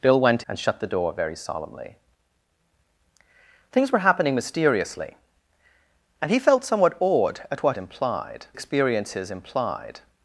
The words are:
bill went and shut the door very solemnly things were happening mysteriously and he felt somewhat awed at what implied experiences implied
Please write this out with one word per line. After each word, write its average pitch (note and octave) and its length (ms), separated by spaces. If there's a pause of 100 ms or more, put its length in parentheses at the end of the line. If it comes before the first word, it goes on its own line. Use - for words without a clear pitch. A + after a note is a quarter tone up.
bill C3 180
went A#2+ 280
and G#2 100
shut - 220
the A2 60
door F2+ 260
very E2 240
solemnly - 560 (1800)
things C4 200
were A3+ 80
happening F3 340
mysteriously A#2 840 (1000)
and D3 100
he A#3+ 80
felt C4 260
somewhat F#3 360
awed D3+ 400 (100)
at C#3 120
what C3 140
implied - 760
experiences A2 760
implied G2 720 (240)